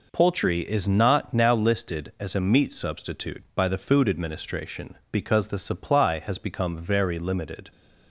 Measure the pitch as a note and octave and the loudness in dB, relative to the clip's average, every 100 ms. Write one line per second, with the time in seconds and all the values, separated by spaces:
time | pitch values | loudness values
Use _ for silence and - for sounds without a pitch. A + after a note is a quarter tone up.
0 | _ - F3+ - G2 F2 - G#2+ F#2 G2 | _ 2 2 4 0 0 -2 -2 2 4
1 | A#2 C#3+ - A#2 A#2 A#2 A2 A2+ - D#2+ | 4 4 0 2 4 4 2 0 -2 -8
2 | D#2 _ G2+ G2 F#2 B2+ C#3+ - - D#2 | -8 _ -4 0 4 4 2 -2 -6 -6
3 | - D#2 D#2+ - - - F#2+ F#2 - C#3+ | -8 -8 -8 -10 -6 0 0 0 2 4
4 | A#2+ D#2+ E2 D#2 - E2 D#2+ - D#2+ - | 4 0 -4 -6 -8 -8 -8 -12 -14 -16
5 | _ G#2 - A2 G2+ G2+ - G2+ - C#3+ | _ -6 2 0 2 -6 -4 -6 0 2
6 | A2 D#2+ - F#2 G2+ - F2+ E2 E2+ G2+ | 2 -2 -6 -6 -8 -4 -4 -4 -2 0
7 | F#2+ E2+ F2 F#2 D#2 - - _ _ _ | 0 -2 -2 -2 -4 -10 -14 _ _ _
8 | _ | _